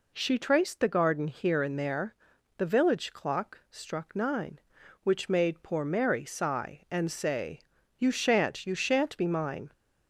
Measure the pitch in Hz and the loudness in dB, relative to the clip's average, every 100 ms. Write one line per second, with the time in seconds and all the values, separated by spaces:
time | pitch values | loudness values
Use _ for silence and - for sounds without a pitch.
0 | _ - - 254 - 285 370 - 214 180 | _ -8 -2 -2 4 2 2 0 2 4
1 | 165 151 151 - 180 156 143 139 143 139 | 4 2 -4 -2 0 2 0 -2 -2 -2
2 | 208 _ _ _ _ - 175 220 330 226 | -6 _ _ _ _ -6 0 4 4 2
3 | - - 147 143 214 - _ - - 160 | -4 -8 -2 -2 -4 -16 _ -18 -8 -8
4 | 160 190 240 269 156 151 _ _ - _ | -6 -4 -2 -2 -4 -10 _ _ -20 _
5 | - 190 - 180 170 160 - 165 147 185 | 0 0 2 2 2 0 -6 -4 -2 0
6 | 254 123 143 - 160 131 - - _ 175 | 0 0 -4 -4 -2 -2 -6 -14 _ -2
7 | 165 - 160 131 82 - _ _ _ _ | -2 -2 -2 -2 -6 -10 _ _ _ _
8 | 254 - - 220 147 - 185 185 - 262 | -2 0 2 4 2 -2 -6 -4 0 2
9 | 294 - 175 165 151 147 139 _ _ _ | 0 -2 0 0 -2 -6 -12 _ _ _